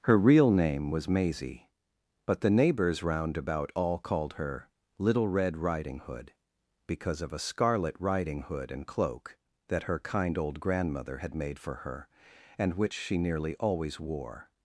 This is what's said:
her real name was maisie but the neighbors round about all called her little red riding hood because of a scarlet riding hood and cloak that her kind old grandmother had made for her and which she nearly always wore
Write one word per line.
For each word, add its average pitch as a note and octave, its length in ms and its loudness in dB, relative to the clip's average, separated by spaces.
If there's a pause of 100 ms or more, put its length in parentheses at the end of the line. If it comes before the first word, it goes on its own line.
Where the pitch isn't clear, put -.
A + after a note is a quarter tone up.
her A2+ 120 8
real C3+ 320 8
name D2+ 420 4
was D#2 200 -2
maisie E2 600 -2 (560)
but F#2+ 140 0
the G#2 100 2
neighbors G#2+ 540 4
round D#2+ 320 -2
about D2+ 400 -4
all F2 220 0
called D#2 360 -4
her C#2 360 -8 (280)
little G#2+ 300 2
red F#2 300 0
riding D#2 420 -4
hood B1 320 -12 (560)
because E2 340 -4
of D2+ 120 -8
a D2 60 -8
scarlet A2+ 600 0
riding F2 440 -2
hood C2+ 280 -6
and C#2 160 -8
cloak C2+ 480 -4 (320)
that F2 160 -2
her E2+ 160 -2
kind F2+ 380 0
old D2+ 240 -4
grandmother C#2+ 560 -2
had D2 180 -8
made D2 240 -4
for C#2 180 -8
her C#2 320 -10 (520)
and F2+ 160 0
which G2+ 180 0
she - 240 -4
nearly D#2+ 400 -2
always E2 420 -2
wore D2 520 -8 (160)